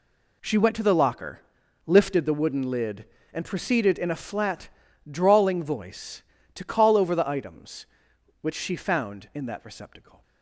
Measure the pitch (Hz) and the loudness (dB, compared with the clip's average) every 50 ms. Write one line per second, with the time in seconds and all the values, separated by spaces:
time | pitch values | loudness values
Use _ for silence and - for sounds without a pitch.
0 | _ _ _ _ _ _ _ _ - - 214 214 196 226 214 220 208 208 185 165 | _ _ _ _ _ _ _ _ -6 0 2 4 4 2 2 2 2 2 4 4
1 | 143 127 113 - 82 73 69 - _ _ _ _ _ _ _ _ _ - 170 202 | 4 2 0 -4 -12 -12 -14 -16 _ _ _ _ _ _ _ _ _ 6 6 6
2 | 202 - - 175 143 151 151 147 151 160 131 139 131 127 127 123 117 107 104 101 | 6 6 0 0 2 2 0 0 0 -2 0 -2 -2 -2 -2 -2 -2 -4 -6 -8
3 | 107 _ _ _ _ _ - 165 180 - - 175 - - 247 233 202 196 175 - | -14 _ _ _ _ _ -10 -10 -8 -6 -8 -8 -2 0 0 2 4 2 2 2
4 | 175 175 160 - - - 196 208 208 202 175 - - - _ _ _ _ _ _ | -2 -4 -4 -6 -8 -8 -4 -4 -2 -2 -4 -8 -12 -20 _ _ _ _ _ _
5 | _ 151 139 160 180 196 208 214 202 190 185 175 156 139 147 107 90 92 - - | _ -12 -4 2 4 6 6 6 6 2 0 -2 -4 -4 -6 -6 -6 -14 -14 -16
6 | - - - - _ _ _ _ _ _ _ - 185 - - 233 214 220 220 208 | -16 -16 -18 -20 _ _ _ _ _ _ _ -14 -12 -6 2 4 4 6 6 4
7 | 190 170 175 165 151 139 147 139 107 90 80 - - - - - - _ _ _ | 2 2 0 -2 0 -2 -4 -6 -6 -10 -18 -18 -20 -20 -20 -20 -20 _ _ _
8 | _ _ _ _ _ _ _ _ - 156 156 - - - 185 - - - 180 151 | _ _ _ _ _ _ _ _ -6 -6 -6 -4 -6 -6 -6 -6 -2 -2 -2 -2
9 | 120 101 101 101 - - _ 147 139 120 107 - _ 107 - - 104 - _ - | -2 -4 -10 -14 -16 -12 _ -8 -8 -8 -8 -10 _ -18 -16 -16 -18 -18 _ -20
10 | _ - - _ _ _ _ _ | _ -20 -20 _ _ _ _ _